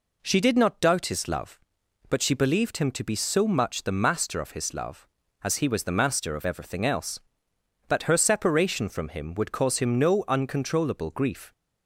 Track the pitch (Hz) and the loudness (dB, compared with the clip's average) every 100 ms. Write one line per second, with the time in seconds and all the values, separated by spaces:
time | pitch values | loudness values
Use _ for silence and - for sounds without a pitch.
0 | _ _ - 190 247 247 220 _ 165 175 | _ _ 0 2 4 4 2 _ 2 2
1 | - 90 - 73 - - _ _ _ _ | 0 -6 -4 -4 -6 -18 _ _ _ _
2 | _ 135 - 131 135 185 233 - 143 - | _ -2 0 2 2 2 0 -2 -2 -2
3 | 110 107 - 196 220 160 117 - - 95 | -6 -4 0 0 2 2 0 -2 -2 2
4 | 123 165 - 85 76 - - 71 58 - | 0 0 -4 -4 -6 -6 -6 -6 -8 -12
5 | _ _ _ _ 101 - 147 107 - 90 | _ _ _ _ -4 -2 0 0 0 0
6 | 135 - 82 76 90 87 76 90 120 101 | 0 -2 -4 -4 -4 -6 -8 -2 -2 -2
7 | - - _ _ _ _ _ _ _ 143 | -6 -12 _ _ _ _ _ _ _ -2
8 | - 165 - 214 190 156 185 - 98 - | 2 2 4 2 2 2 2 0 -4 -4
9 | 78 80 76 85 107 - 131 - 123 120 | -6 -6 -6 -4 -4 0 0 2 2 4
10 | 156 202 - 135 135 143 127 160 156 98 | 4 2 0 -2 0 -4 -2 0 0 -2
11 | 80 - 139 - - _ _ _ | -6 -2 -2 -2 -16 _ _ _